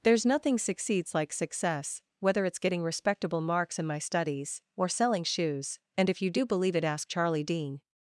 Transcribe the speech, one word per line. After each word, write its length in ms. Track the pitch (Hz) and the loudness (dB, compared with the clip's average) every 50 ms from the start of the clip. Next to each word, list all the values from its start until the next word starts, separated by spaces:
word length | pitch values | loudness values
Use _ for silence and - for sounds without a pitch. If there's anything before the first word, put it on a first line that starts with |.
| - | 6
There's 220 | 226 233 226 220 | 6 4 6 6
nothing 320 | 240 269 302 - 294 254 | 4 2 4 2 2 0
succeeds 560 | 226 - - 185 - - - 214 180 170 - - | 2 0 -2 -4 -4 -2 0 0 0 0 0 -2
like 180 | 160 156 151 | -2 -2 -2
success, 680 | - - 170 151 - - - 175 160 143 143 - - - _ _ _ _ | -4 -6 -4 -4 -4 -2 0 0 0 -2 -4 -8 -10 -10 _ _ _ _
whether 260 | 190 190 190 208 190 | 0 2 2 2 0
it's 120 | 180 - | -2 -2
getting 240 | - - 180 180 175 | 0 -2 0 0 0
respectable 600 | 170 165 165 - _ 202 202 _ - 170 175 165 | -2 -2 -4 0 _ 0 0 _ -2 -2 -2 -2
marks 360 | 160 160 170 175 175 170 - | 0 0 0 0 0 -2 -4
in 80 | - 165 | -4 -4
my 120 | 156 151 | -4 -4
studies, 640 | 151 - - - 170 165 156 143 139 139 - - - _ _ _ | -4 -4 -2 -2 -2 0 -2 -4 -4 -6 -8 -10 -14 _ _ _
or 100 | - 185 | -2 -2
selling 360 | 180 - - 233 247 226 175 170 | -2 2 0 2 2 2 0 -2
shoes, 540 | - - - 170 156 143 139 139 - - - _ _ _ | -2 -2 0 0 0 0 -2 -4 -8 -10 -12 _ _ _
and 120 | - 190 | 2 2
if 140 | 185 185 - | 2 2 0
you 80 | 196 185 | -2 0
do 160 | 170 247 269 | 0 0 0
believe 300 | 233 208 185 185 190 175 | 2 2 2 2 2 2
it 80 | 165 165 | 2 0
ask 260 | 156 147 151 - | 0 -2 -2 -6
Charlie 360 | _ - 170 170 170 165 151 151 | _ -2 0 2 2 2 0 0
Dean. 360 | 160 170 165 151 139 135 139 _ _ _ _ | 0 -2 -2 -2 -4 -6 -10 _ _ _ _